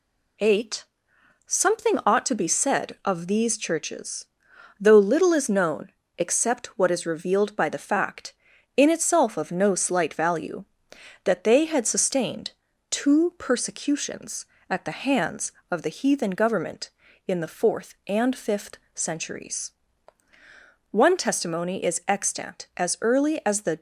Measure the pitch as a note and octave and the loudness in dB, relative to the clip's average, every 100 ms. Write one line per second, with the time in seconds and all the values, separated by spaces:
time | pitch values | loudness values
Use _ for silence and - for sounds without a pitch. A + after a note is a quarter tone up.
0 | _ _ _ _ G#3+ G3+ - - - _ | _ _ _ _ 2 2 0 -12 -14 _
1 | _ _ _ _ _ - F#4 A4 A4+ C4 | _ _ _ _ _ 0 0 2 0 2
2 | - A#3 - A3 E3 - C#4 C4 - - | 2 2 0 -2 0 0 0 0 -2 -6
3 | G3+ F3 F3 G#3+ A3+ - - D#3+ - - | -4 -4 -2 0 0 -2 -4 -4 -4 -12
4 | - - - _ _ - - _ G3+ G#3+ | -12 -12 -14 _ _ -20 -20 _ 8 8
5 | G3 D4 F#4 D#4+ C4 G3 E3+ G#2 - _ | 8 4 4 4 2 2 0 -2 -10 _
6 | _ - - - A#3 B3 - - F3+ F3 | _ -6 -4 -2 -2 -4 -6 0 0 0
7 | E3+ D#3+ F3+ G3 G#3 - D#3 C#3+ - G3+ | -4 -6 -2 0 0 0 -2 -4 -4 -2
8 | C3+ - - _ _ _ _ - D4 E4 | -2 -6 -20 _ _ _ _ 4 4 4
9 | - E4+ A#3+ - D3+ F3 G3+ F3+ - F3+ | 2 2 2 -2 -6 0 2 2 0 0
10 | E3 - E3 E3 - - - _ _ - | -2 0 -2 -2 -6 -12 -16 _ _ -20
11 | - - - F3+ G#3+ B3+ D#4 D#4 A3 G3+ | -20 -4 -2 0 4 4 4 0 0 -2
12 | - C4+ F#3 - G3 _ _ _ _ - | 0 0 -2 -6 -12 _ _ _ _ -2
13 | C#4+ D4 F4 _ - A#3+ - - - C#4+ | 2 4 2 _ -4 -2 -2 -6 -4 -4
14 | - - - - - _ _ F#3 - E3 | -4 -10 -12 -14 -14 _ _ -6 -6 -6
15 | B3+ C4 E3 - - _ _ E3+ - - | -2 0 0 -6 -10 _ _ -6 -6 -2
16 | C4+ C#4+ G#3 F3+ A3 G#3 D3+ - - _ | 0 2 0 0 0 0 -4 -10 -18 _
17 | _ _ - F3+ D#3+ - A3+ - - _ | _ _ -4 -4 -4 0 0 0 -8 _
18 | - G3+ B3+ B3+ - G#3 - - _ - | -4 0 0 -2 -4 -4 -6 -20 _ -8
19 | - E3 - - - - - _ _ _ | -6 -6 -8 -12 -10 -10 -10 _ _ _
20 | _ _ _ _ - - - _ _ G3+ | _ _ _ _ -20 -20 -20 _ _ 4
21 | D4+ F#4 A3 - F3 E3 F3 F#3+ F3 F3 | 4 4 -2 -4 -4 -4 -6 -4 -4 -4
22 | - G3 - - - - - - F3 - | -2 -2 -4 -6 -12 -16 -16 -6 -4 -2
23 | A3+ C4 D4 D#4+ G#3 G3+ - D#3 | 0 2 0 -2 -2 -2 -4 -4